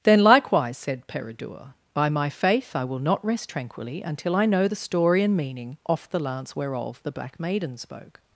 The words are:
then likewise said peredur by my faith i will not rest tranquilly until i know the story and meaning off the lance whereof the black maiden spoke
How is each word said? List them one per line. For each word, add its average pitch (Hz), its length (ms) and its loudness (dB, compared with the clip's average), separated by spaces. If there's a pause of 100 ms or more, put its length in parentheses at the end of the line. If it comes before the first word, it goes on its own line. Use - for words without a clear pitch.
then 208 200 8
likewise 208 540 6
said 127 300 -8
peredur 117 680 -12 (180)
by 147 160 2
my 147 200 0
faith 202 460 0
i 135 100 0
will 131 140 -6
not 156 240 0
rest 226 260 -4
tranquilly 123 540 -8
until 165 340 -4
i 208 100 4
know 196 220 2
the 202 100 -2
story 175 460 2
and 208 140 2
meaning 131 500 -6
off - 220 -2
the 175 120 -4
lance 131 360 -6
whereof 127 480 -6
the - 80 -6
black 131 280 -10
maiden 165 380 -4
spoke - 440 -16 (160)